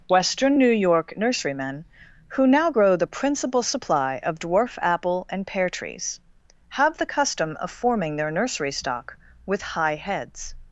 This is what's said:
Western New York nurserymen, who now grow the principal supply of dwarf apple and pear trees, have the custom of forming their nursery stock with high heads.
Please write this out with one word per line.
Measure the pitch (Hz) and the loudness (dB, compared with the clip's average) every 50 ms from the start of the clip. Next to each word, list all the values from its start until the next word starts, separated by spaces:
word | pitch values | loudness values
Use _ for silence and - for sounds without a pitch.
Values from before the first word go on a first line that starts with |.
| _ - | _ 4
Western | 185 185 180 - - - 262 269 285 | 4 4 4 2 -2 2 2 4 6
New | 285 262 240 | 6 6 6
York | 233 214 190 180 170 165 160 - - | 4 4 4 4 4 4 2 -2 -6
nurserymen, | - 214 247 254 - - 147 139 135 135 135 139 147 165 _ _ - - - - - - | -2 -2 0 0 -2 -4 -6 -4 -4 -6 -6 -8 -10 -14 _ _ -20 -20 -20 -20 -20 -20
who | _ - - 262 | _ 0 4 6
now | 262 262 294 330 339 | 6 6 6 4 2
grow | 277 226 202 196 185 | 4 4 6 6 4
the | 165 170 | 4 0
principal | - - - - 277 285 262 - 262 262 247 233 | -2 -2 -2 -2 -2 0 0 -2 0 0 0 0
supply | - - 254 - - 175 143 135 135 135 - | 0 -4 -6 0 0 0 2 2 0 -4 -4
of | - 170 165 | -4 -6 -6
dwarf | 160 - 170 175 196 247 240 - - | -4 -4 2 2 2 2 2 -4 -2
apple | - 175 175 170 - 180 180 180 - | 0 0 0 2 0 -2 -2 -2 -4
and | - 185 190 190 | -6 -6 -8 -6
pear | - - 196 185 180 | -4 -2 -2 -2 -2
trees, | - - - 78 - - - - - - _ - - _ _ _ _ _ _ _ | -2 -6 -10 -10 -10 -8 -10 -10 -10 -10 _ -20 -20 _ _ _ _ _ _ _
have | - - 277 311 311 - | 0 2 2 2 2 -2
the | 330 - | -6 -4
custom | - - - - - - 160 156 156 - | 0 0 0 0 0 -4 -4 -4 -4 -8
of | - 180 | -10 -10
forming | - - - 247 240 214 170 156 151 | -8 -2 0 0 2 2 -2 -2 -2
their | 147 151 156 | -2 -4 -2
nursery | 156 175 233 254 - - 151 139 | -2 -2 -2 -2 -2 -4 -4 -4
stock | 139 - - 135 123 123 127 - - - - - - - - | -4 -4 -4 -4 -6 -6 -8 -14 -20 -20 -20 -20 -20 -16 -6
with | - 196 202 - - - | -6 -6 -4 -4 -8 -4
high | 175 160 156 151 | 0 0 0 -2
heads. | 151 - 190 196 156 123 - - - - - - - - - | -4 -6 -6 -4 -4 -6 -8 -12 -14 -12 -12 -12 -14 -16 -18